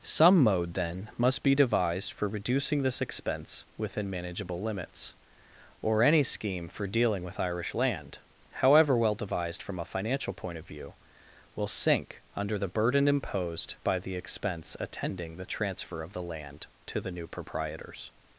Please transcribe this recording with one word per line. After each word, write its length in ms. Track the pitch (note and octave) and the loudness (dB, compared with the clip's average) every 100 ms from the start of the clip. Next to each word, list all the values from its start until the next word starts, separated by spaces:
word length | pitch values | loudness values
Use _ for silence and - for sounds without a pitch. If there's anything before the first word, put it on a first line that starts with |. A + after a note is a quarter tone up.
Some 380 | - - E3 F#3+ | 2 6 8 8
mode, 320 | A#2+ F#2 F2 | 6 4 0
then, 380 | F2 E2+ F2+ A2 - | -2 -2 -4 -8 2
must 240 | B2 - | 2 4
be 100 | C#3 | 2
devised 580 | C#3 B2+ G#2 F2 F2 - | 4 4 4 2 0 -4
for 160 | - G2+ | -4 -4
reducing 540 | G#2 G2 C3 - D3 | -2 0 0 0 0
this 200 | C3 - | 0 -2
expense 640 | B2+ - - D#2+ - - - - | -2 -2 -4 -4 -4 -6 -6 -6
within 320 | G#2+ - G2+ | -4 -2 -2
manageable 500 | F#2 F2 F2+ F2+ F2 | -2 -4 -6 -4 -2
limits, 540 | A2 G2+ - - - - - - - - - - | -2 -4 -6 -8 -8 -10 -20 -20 -20 -20 -20 -4
or 220 | - A2 | 0 4
any 220 | B2+ D#3+ | 6 4
scheme 440 | C3+ - G#2 F#2 E2+ | 2 0 -2 -4 -6
for 180 | - G2 | -6 -2
dealing 360 | A2 A#2+ G2 | 2 2 2
with 160 | F2 - | -4 -2
Irish 360 | F#2 F2 E2+ | -2 -2 -4
land, 420 | A2 B2+ E2+ D2 - - _ - | 0 0 -2 -8 -16 -18 _ -18
however 440 | - C3 D3+ D3+ B2 | 2 6 8 6 4
well 160 | A2 | 4
devised 480 | G2+ G2 F2+ E2+ E2+ | 0 -2 -2 -2 -4
from 160 | - F2+ | -4 -6
a 80 | |
financial 480 | E2+ F#2+ G#2 C3+ - | -4 -4 -2 -2 -4
point 240 | G#2 F2+ E2+ | -6 -6 -6
of 80 | |
view, 280 | D#2+ D2 C#2+ - - - - - - | -8 -10 -10 -12 -20 -20 -20 -20 -12
will 120 | - G#2 | -4 0
sink 500 | - - A#2+ - - - | 2 4 2 0 -16 -10
under 220 | - G2+ G#2 | -4 -2 -2
the 100 | G2 | 0
burden 400 | A2 A#2 C#3 C#3+ | 2 2 4 2
imposed 680 | C#3+ - G2 F2 E2 - - | 2 0 -2 -2 -4 -6 -2
by 160 | G#2+ F#2 | 0 0
the 160 | F#2+ F#2 | -2 -6
expense 580 | - - G2 E2+ - - | -4 -2 -2 -2 -6 -4
attending 560 | G2+ - D3+ D3 E2 E2 | -6 -4 -4 -4 -6 -8
the 100 | F#2 | -8
transfer 560 | - G2+ F#2 - E2 | -4 -2 -4 -6 -6
of 120 | D#2+ | -6
the 80 | F#2+ | -6
land 460 | F2 D#2+ C#2+ D2 - _ - | -6 -6 -8 -12 -16 _ -6
to 160 | A2+ | -6
the 100 | G2 | -4
new 160 | F2 E2 | -6 -8
proprietors. 840 | - E2+ D#2+ D#2 D#2 - - - - - | -8 -6 -4 -4 -4 -10 -12 -16 -18 -20